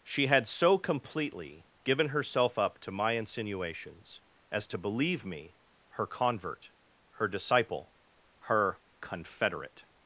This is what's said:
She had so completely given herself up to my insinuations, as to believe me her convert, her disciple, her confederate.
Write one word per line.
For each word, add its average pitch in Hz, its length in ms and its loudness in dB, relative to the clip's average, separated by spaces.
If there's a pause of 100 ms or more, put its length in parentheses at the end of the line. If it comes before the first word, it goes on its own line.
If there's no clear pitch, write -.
She 139 240 0
had 131 200 6
so 185 300 6
completely 131 880 -6 (160)
given 139 260 2
herself 131 480 0
up 101 220 0
to - 120 -10
my 104 220 0
insinuations, 101 1080 -6 (300)
as 107 160 -2
to - 100 -6
believe 120 480 -2
me 82 320 -10 (380)
her 107 120 -4
convert, 107 640 -4 (400)
her 110 160 -2
disciple, 98 680 0 (480)
her 104 380 2 (200)
confederate. 85 840 -6 (200)